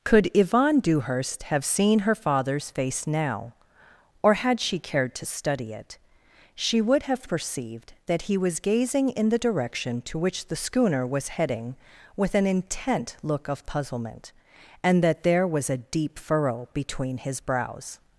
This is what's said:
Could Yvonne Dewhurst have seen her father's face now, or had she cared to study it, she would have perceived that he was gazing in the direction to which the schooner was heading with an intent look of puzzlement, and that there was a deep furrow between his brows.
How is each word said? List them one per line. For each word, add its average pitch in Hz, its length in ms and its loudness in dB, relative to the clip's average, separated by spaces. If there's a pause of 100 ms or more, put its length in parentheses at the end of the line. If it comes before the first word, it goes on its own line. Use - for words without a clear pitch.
Could 214 300 6
Yvonne 254 460 4
Dewhurst 139 640 0
have 143 200 -2
seen 214 360 4
her 208 160 2
father's 139 560 -2
face 131 340 -4
now, 135 480 -2 (720)
or 214 100 8
had 247 260 2
she - 200 -2
cared 127 360 0
to - 120 -10
study 127 460 -4
it, - 260 -16 (560)
she - 260 0
would 254 220 4
have 262 240 -4
perceived 117 680 -6 (140)
that 170 160 0
he 202 120 0
was 180 240 0
gazing 247 520 0
in 220 180 0
the 233 80 2
direction 127 640 -2
to - 160 -8
which 180 300 -2
the 160 80 -4
schooner 165 500 0
was 139 240 -4
heading 127 460 -4 (420)
with 196 160 0
an 196 140 4
intent 185 760 -2
look 151 260 -2
of 143 200 -6
puzzlement, 117 680 -6 (500)
and 180 200 6
that 160 180 2
there 175 260 4
was 156 220 -2
a 135 80 0
deep 147 400 -4
furrow 131 560 0
between 131 440 -4
his 131 260 -6
brows. - 580 -4 (200)